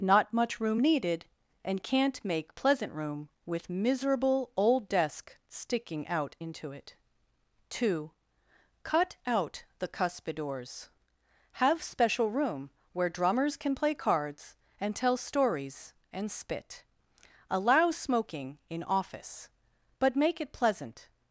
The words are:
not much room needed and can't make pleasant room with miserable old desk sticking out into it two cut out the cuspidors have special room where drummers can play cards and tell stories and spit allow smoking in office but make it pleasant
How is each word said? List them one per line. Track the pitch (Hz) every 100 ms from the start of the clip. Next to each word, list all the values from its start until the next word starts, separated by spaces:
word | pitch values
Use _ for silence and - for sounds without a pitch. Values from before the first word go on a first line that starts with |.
not | 190 202 190
much | 233 233 -
room | 220 220
needed | 285 311 175 165 - _ _ _
and | - 190
can't | - 262 269 -
make | 196 160 156
pleasant | - 269 277 175
room | 151 151 147 151 _
with | - 170 -
miserable | 180 226 262 269 269 262 262 254
old | - 214 254 202
desk | 196 156 - - - _
sticking | - - 233 - 156 -
out | 170 143 -
into | 165 156 151
it | 139 - - _ _ _ _ _ _ _
two | - 233 165 156 _ _ _ _ _ _ _
cut | - 320 359 -
out | - 226 156 - - _
the | 180
cuspidors | - 180 - - 156 147 135 123 - - _ _ _ _ _ _
have | - 269 330
special | - - 233 - 220
room | 240 277 143 139 _ _
where | 175 180
drummers | 170 180 233 285 285
can | 285
play | 269 302
cards | 302 226 165 147 143 - - _ _
and | 208
tell | 202 254 254
stories | - 285 262 151 139 - - _ _
and | 185 208
spit | - - 156 - - _ _ _ _ - - _
allow | 190 208 285 339
smoking | 320 - 240 214 151 131 147 _
in | 165
office | - 190 185 - - - - _ _ _ _ _
but | 262
make | 254 302 339
it | 294
pleasant | - 233 202 123 - - _ _